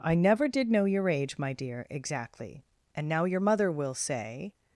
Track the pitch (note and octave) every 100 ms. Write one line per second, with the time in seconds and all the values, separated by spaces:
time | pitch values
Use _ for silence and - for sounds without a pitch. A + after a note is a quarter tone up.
0 | E3 E3+ F#3 A3 D4 C4+ A#3+ A3 G3 G3
1 | F#3+ D3 C#3 - C#3 C3 C3+ A#2+ A#2+ C#3+
2 | C3 C#3+ A#2 - A2 C#3+ _ _ _ -
3 | D3+ D#3+ F3+ F#3 G3+ G#3+ G3 D3 C#3 C3
4 | - B2+ G#2+ B2 F#3+ _ _